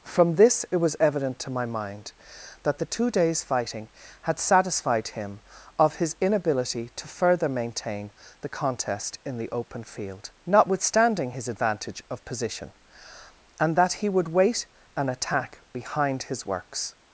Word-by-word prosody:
From 170 -2 +3
this 230 +8 +7
it 180 - +2
was 165 -3 +1
evident 140 -4 +2
to 135 - -6
my 125 -1 -2
mind 105 -2 -7 0.5
that 145 - 0
the 165 - -3
two 240 +1 0
days' 165 -6 +2
fighting 115 -4 -3 0.3
had 160 -1 -2
satisfied 175 - +3
him 100 -1 -9 0.4
of 155 -1 +4
his 165 -2 -1
inability 155 - 0
to 155 - -10
further 180 0 +2
maintain 115 -5 -5 0.3
the - - -7
contest 115 -6 -3
in 135 -4 -6
the 115 - -6
open 120 0 -6
field, 100 -2 -11
notwithstanding 195 - +4
his 125 -1 -7
advantage 110 -1 -3
of - - -9
position, - - -6 0.9
and 155 +1 +2
that 180 0 +4
he 210 - 0
would 185 -4 +1
wait 190 +6 +3 0.3
an 140 -3 -1
attack 125 0 -2
behind 135 +1 -2
his - - -7
works. - - -5
145 Hz, 150 wpm, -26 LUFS, 120-180 Hz, 0.9 s, this